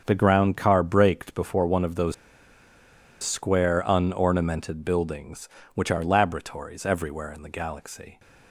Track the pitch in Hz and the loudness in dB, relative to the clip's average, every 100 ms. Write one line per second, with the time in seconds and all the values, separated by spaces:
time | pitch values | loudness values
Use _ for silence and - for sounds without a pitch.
0 | - 101 101 95 98 90 107 95 85 98 | 0 4 6 6 4 2 4 4 4 4
1 | 101 85 - - 80 98 87 90 90 87 | 4 2 -6 -8 -4 -2 0 0 -2 -2
2 | 85 - _ _ _ _ _ _ _ _ | -4 -4 _ _ _ _ _ _ _ _
3 | _ _ - - - 95 90 87 95 92 | _ _ -10 -6 0 2 2 0 2 2
4 | 90 95 90 90 85 80 - 80 80 87 | 2 0 2 2 0 -4 -8 -8 -2 -2
5 | 80 73 78 73 - - - - 90 85 | -2 -8 -12 -18 -20 -20 -12 -6 -2 -2
6 | 82 98 101 82 - 76 73 85 98 85 | 2 4 4 -2 -10 -14 -14 -8 -2 -2
7 | 78 76 76 76 73 82 80 76 - - | -2 -8 -10 -12 -14 -8 -8 -10 -16 -18
8 | 80 _ _ _ - | -20 _ _ _ -20